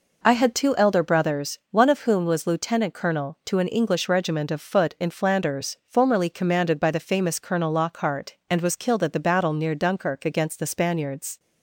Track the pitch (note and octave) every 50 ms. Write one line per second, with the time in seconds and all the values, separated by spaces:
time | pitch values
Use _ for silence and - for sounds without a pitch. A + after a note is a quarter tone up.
0 | _ _ _ _ - A3 B3 A3+ C4+ A#3+ - - - C#4 C4+ - G#3 G#3 F#3+ F3+
1 | D#3+ - F3 D#3+ D#3 D#3+ D3 C#3+ C#3+ - - _ _ _ - G#3 A#3+ C#4+ C#4+ -
2 | - A#3+ G#3+ F#3 F3 E3+ E3 D#3 - F3+ E3+ E3 - - A#3 A3+ A3+ F3 _ -
3 | - F3 D#3+ D3+ C#3+ C#3 D#3+ _ _ - G3+ F#3 F3+ - - A3+ A#3 G#3 F#3 E3
4 | - - F3+ F#3 F3+ - D#3+ D#3 D3+ - D#3+ D3+ - - - G3+ E3+ D3+ - _
5 | F3+ E3+ - - G3+ F#3+ F#3+ F#3+ F3+ D3+ C#3 C3+ B2 - - _ _ _ - A#3+
6 | B3+ C4 A#3+ F#3+ F3 E3+ _ - F#3+ F3 F3 F3 F3+ E3 D#3+ D3 - D#3+ D#3 D#3+
7 | - - G3 F#3+ F#3+ E3+ D#3+ - - - F#3+ F3 E3+ D#3 D#3 D#3+ D#3+ E3 - -
8 | - D#3 C#3+ C#3 - - - _ _ _ F3 E3+ E3 F3 - _ - B3 A#3+ G3+
9 | F3+ F3 - D#3 D3+ F3 F3 F#3 F3+ D#3+ D#3 D3+ D#3 D#3+ D#3 D3 - F3 F#3+ F#3
10 | - E3+ C3+ - - E3 - E3 D#3 D#3+ - - D#3+ - - - F3 F3 E3+ E3
11 | D3 C#3 C3+ - - - - _ _ _ _ _